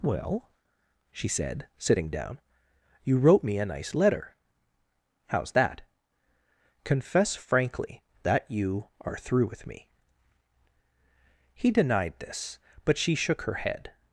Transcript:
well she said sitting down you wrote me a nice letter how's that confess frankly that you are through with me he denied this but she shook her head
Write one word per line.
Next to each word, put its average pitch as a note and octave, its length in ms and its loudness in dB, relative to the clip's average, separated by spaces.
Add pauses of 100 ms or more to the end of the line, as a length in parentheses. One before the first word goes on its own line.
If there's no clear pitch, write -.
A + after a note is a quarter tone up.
well D3 480 -2 (640)
she - 160 -6
said - 400 -4 (100)
sitting - 320 2
down D2+ 300 -8 (640)
you C3 140 2
wrote D#3 260 6
me G2+ 160 -2
a G#2 60 0
nice D2+ 280 -8
letter F#3+ 420 0 (920)
how's D#2 240 -4
that A#2+ 300 0 (1000)
confess E3+ 520 0
frankly - 680 -2 (200)
that - 280 0
you G2+ 380 -2 (120)
are - 160 -8
through B2 300 0
with - 200 -12
me - 220 -16 (1600)
he - 180 2
denied A#2+ 480 2
this - 400 -12 (260)
but D3+ 120 4
she - 180 0
shook - 280 -2
her G2+ 120 -4
head - 360 -6 (220)